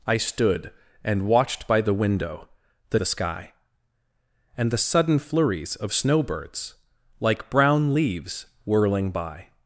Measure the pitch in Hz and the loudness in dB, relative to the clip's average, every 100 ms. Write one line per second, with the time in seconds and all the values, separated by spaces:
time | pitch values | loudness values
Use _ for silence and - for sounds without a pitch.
0 | - 113 - - 113 85 - _ _ _ | -2 -2 -2 2 2 2 -4 _ _ _
1 | 113 101 98 117 135 - - 113 107 101 | -2 -2 4 2 2 -4 0 0 2 0
2 | 104 98 82 80 - _ _ _ _ 110 | 0 0 -4 -10 -16 _ _ _ _ -2
3 | 95 - 87 85 92 _ _ _ _ _ | -2 -4 -4 -6 -14 _ _ _ _ _
4 | _ _ _ _ _ - 117 113 - 170 | _ _ _ _ _ -4 -2 0 0 0
5 | 165 147 - 160 147 87 76 - 101 - | 2 0 0 0 0 -2 -8 -8 -6 -2
6 | 135 156 135 78 73 - - - _ _ | 2 0 0 -6 -8 -14 -16 -18 _ _
7 | _ _ 110 110 - 131 139 151 147 147 | _ _ 0 0 0 2 4 4 2 2
8 | 143 87 73 - - _ - 107 104 98 | 0 -4 -8 -14 -16 _ 0 2 4 2
9 | 98 87 82 78 - _ | 0 -4 -6 -10 -20 _